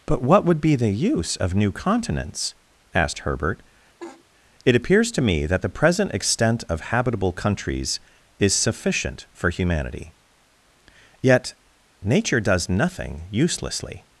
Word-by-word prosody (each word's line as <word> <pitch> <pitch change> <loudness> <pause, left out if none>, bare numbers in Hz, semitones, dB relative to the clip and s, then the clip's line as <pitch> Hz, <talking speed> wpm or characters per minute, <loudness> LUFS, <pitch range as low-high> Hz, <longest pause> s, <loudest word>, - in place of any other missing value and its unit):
"But 150 -4 -1
what 185 +11 +6
would 175 -3 +3
be 155 -2 +4
the 120 -6 +1
use 100 - 0
of 90 -1 -3
new 100 0 +2
continents?" 225 - -3 0.4
asked - - +1
Herbert. - - -4 1.0
"It 125 -2 +6
appears 205 - +4
to - - -1
me 85 - +1
that 90 +2 0
the - - -2
present 170 - +2
extent 115 0 +1
of 85 -1 -4
habitable 115 -6 -1
countries 70 -12 -3 0.4
is 100 -1 +4
sufficient 110 - 0
for 85 - -1
humanity. 85 -8 -4 1.1
Yet 125 0 +4 0.5
nature - - +2
does 90 0 +1
nothing 90 - -3
uselessly." 155 - -2
115 Hz, 130 wpm, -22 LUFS, -, 1.1 s, what